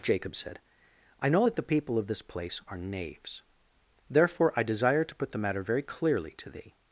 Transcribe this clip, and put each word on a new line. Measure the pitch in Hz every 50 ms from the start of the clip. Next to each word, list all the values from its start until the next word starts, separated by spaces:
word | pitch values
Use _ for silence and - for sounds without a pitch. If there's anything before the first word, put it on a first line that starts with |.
Jacob | - - 104 90 - - -
said: | - - - - - _ _ _ _ _ _ _ _ _ _ _ _
"I | 135 139
know | 156 185
that | 240 233 226
the | - 127
people | - 156 151 147 - 120
of | 113 104
this | 101 107 -
place | - - - 90 87 87 - - -
are | - 98
knaves, | 90 90 98 98 95 87 76 - _ - - - - _ _ _ _ _ _ _ _ _ _ _ _ _
therefore | _ 131 147 170 170 - - 165 156 -
I | 120
desire | 113 110 110 104 123 127 139 156 156
to | - -
put | _ 135 -
the | - 107
matter | 104 101 95 98 95
very | - 113 135
clearly | 139 - - - 165 160 139 98 80 76 -
to | - - -
thee. | - - - - _ _ _ _